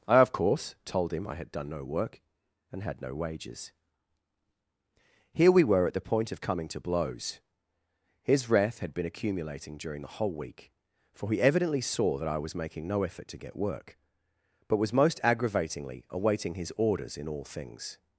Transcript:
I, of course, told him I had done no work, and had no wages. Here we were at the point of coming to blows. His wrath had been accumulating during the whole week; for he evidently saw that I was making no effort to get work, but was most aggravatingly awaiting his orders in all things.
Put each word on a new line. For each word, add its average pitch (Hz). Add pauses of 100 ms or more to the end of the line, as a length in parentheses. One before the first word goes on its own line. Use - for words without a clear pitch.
I, 117
of 127
course, -
told 87
him 87
I 73
had 82
done 73
no 76
work, 78 (500)
and 98
had 67
no 65
wages. 80 (1600)
Here 170
we 180
were 95
at 78
the 95
point 113
of 87
coming 85
to 76
blows. 80 (840)
His 131
wrath 110
had 78
been 85
accumulating 80
during 73
the 71
whole 107
week; 71 (400)
for -
he 98
evidently 147
saw 87
that 78
I 76
was 78
making 80
no 101
effort -
to -
get -
work, 87 (680)
but 107
was 104
most 143
aggravatingly 90
awaiting 98
his 87
orders 95
in 73
all 73
things. 64 (200)